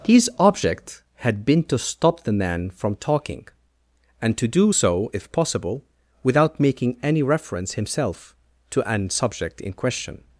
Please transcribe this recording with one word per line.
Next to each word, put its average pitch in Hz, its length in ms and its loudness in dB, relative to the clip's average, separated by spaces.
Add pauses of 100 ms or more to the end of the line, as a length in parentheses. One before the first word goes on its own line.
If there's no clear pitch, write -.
His 240 260 6 (100)
object - 640 0 (140)
had 107 280 -2
been 156 200 4
to 131 120 -2
stop - 460 -2
the - 100 -2
man 90 380 -2
from 104 240 -4
talking, - 520 -6 (720)
and 113 160 0
to 120 100 -2
do 196 260 4
so 98 420 2
if - 200 -8
possible 113 520 -4 (380)
without 143 380 2
making 127 420 0
any 151 200 0
reference 127 520 -2
himself 107 600 -6 (360)
to 135 180 0
an 101 220 -2
subject - 500 -4
in 95 120 -8
question. - 500 -8 (180)